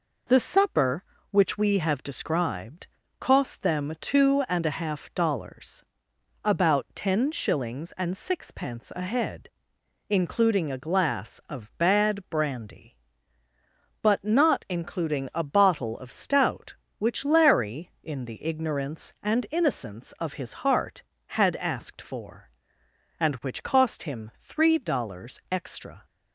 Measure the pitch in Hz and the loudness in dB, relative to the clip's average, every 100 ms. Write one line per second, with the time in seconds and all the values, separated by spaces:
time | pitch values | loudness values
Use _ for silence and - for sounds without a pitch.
0 | _ _ _ 254 - 392 403 - 131 151 | _ _ _ 2 4 2 2 2 2 -2
1 | _ _ _ 202 190 - 208 202 160 143 | _ _ _ 2 2 2 2 2 0 -2
2 | - - - 165 165 92 104 160 - _ | -4 -6 -2 0 0 -2 -8 -14 -20 _
3 | _ _ - 269 269 - 180 151 143 156 | _ _ 4 4 4 -2 0 0 -2 -6
4 | - 277 277 277 269 175 160 139 160 151 | 2 4 6 4 0 0 0 -2 -4 -4
5 | - - 165 127 87 - - - _ _ | -6 0 0 0 -6 -14 -16 -16 _ _
6 | _ _ _ _ 214 180 170 143 - - | _ _ _ _ -2 2 4 2 0 -6
7 | 196 190 277 - - 156 117 123 165 - | 0 0 0 -2 0 0 0 -6 -8 -4
8 | 175 185 - 359 - - 147 117 - - | -4 -4 -4 -4 -4 -6 -6 -6 -8 -8
9 | 180 247 170 87 - _ _ _ _ _ | -4 -2 -2 -6 -16 _ _ _ _ _
10 | _ 196 175 - 226 202 156 131 151 185 | _ 0 0 2 2 4 0 -4 -2 0
11 | 156 110 107 - - 139 104 _ 175 208 | 0 -2 -6 -16 -10 -10 -10 _ 2 4
12 | 214 196 - 156 151 123 107 - - _ | 2 -2 -4 -2 -2 -2 -8 -14 -20 _
13 | _ _ _ _ _ _ _ _ _ _ | _ _ _ _ _ _ _ _ _ _
14 | 214 202 208 233 320 277 - 175 165 - | 2 2 2 4 4 2 -2 -6 -4 -4
15 | 165 147 135 165 147 202 196 165 113 113 | -2 -2 -2 -4 0 4 4 4 -4 -6
16 | 127 - - 277 180 92 - - _ _ | -8 -6 0 4 2 0 -14 -20 _ _
17 | 226 - 277 320 311 165 104 123 180 _ | -2 -2 2 6 6 4 0 -6 -12 _
18 | - 139 120 110 160 156 160 143 139 160 | -6 -6 -6 -4 -4 -2 -2 -2 -2 -6
19 | - _ 208 226 240 339 339 - 120 101 | -12 _ -2 -2 0 0 0 0 -8 -10
20 | - - 165 - 123 - 277 254 - - | -12 -6 -6 -4 -8 -2 0 0 -2 -12
21 | _ _ _ - 190 170 175 127 - - | _ _ _ 0 0 0 -4 -4 -8 -12
22 | - 127 101 90 _ _ _ _ _ _ | -10 -10 -10 -16 _ _ _ _ _ _
23 | _ _ 156 127 139 - - 262 254 - | _ _ -2 -2 -6 -6 2 2 2 0
24 | 175 120 110 _ - - 320 320 190 135 | -6 -6 -10 _ -12 0 2 2 0 -2
25 | 110 90 104 - _ 180 - - 82 82 | -2 -8 -10 -12 _ -4 -4 -10 -12 -16
26 | _ _ _ | _ _ _